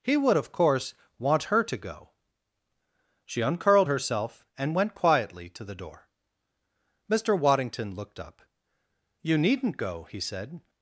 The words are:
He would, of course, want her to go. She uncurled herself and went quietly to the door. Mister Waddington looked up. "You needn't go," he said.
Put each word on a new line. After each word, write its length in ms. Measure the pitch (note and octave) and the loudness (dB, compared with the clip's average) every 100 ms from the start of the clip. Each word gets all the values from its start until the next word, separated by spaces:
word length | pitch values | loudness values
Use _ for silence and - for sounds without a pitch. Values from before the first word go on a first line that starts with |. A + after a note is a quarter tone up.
He 160 | - D4 | 2 2
would, 200 | C#4 F3+ | 4 2
of 140 | - | 0
course, 420 | - E3 C3 - - _ _ | 2 4 4 -2 -14 _ _
want 240 | B2+ D3+ | 0 0
her 200 | - A3 | 2 0
to 140 | A3 A2 | 0 -6
go. 320 | F#2 D2+ - _ _ _ _ _ _ _ _ _ _ _ | -8 -14 -18 _ _ _ _ _ _ _ _ _ _ _
She 160 | - A#2+ | -8 -2
uncurled 480 | A#2 E3+ G3+ G3+ F3+ | -2 0 6 6 6
herself 600 | C#3 - A2 A2 - _ - | 0 -2 -4 -4 -10 _ -6
and 180 | C#3 | -2
went 200 | E3 G#3+ | -2 -2
quietly 540 | - E3+ D3 G#2+ F2 F2 | 0 2 4 0 -10 -16
to 140 | - | -14
the 100 | G2+ | -12
door. 340 | F#2 E2+ D2+ _ _ _ _ _ _ _ _ _ _ - | -10 -12 -14 _ _ _ _ _ _ _ _ _ _ -4
Mister 260 | A3 - | -2 0
Waddington 600 | G3 C#3+ C3+ B2 - G#2 | 2 4 2 0 -6 -8
looked 260 | F#2 G#2 - | -8 -12 -12
up. 220 | E2+ _ _ _ _ _ _ _ _ _ | -16 _ _ _ _ _ _ _ _ _
"You 140 | D#3+ D#3 | 0 2
needn't 400 | E3+ C4+ B3+ - | 2 2 -2 -4
go," 280 | G2+ E2+ | -6 -6
he 160 | E2 G2+ | -10 -10
said. 400 | - F#2+ A2+ E3+ _ _ | -8 -8 -10 -14 _ _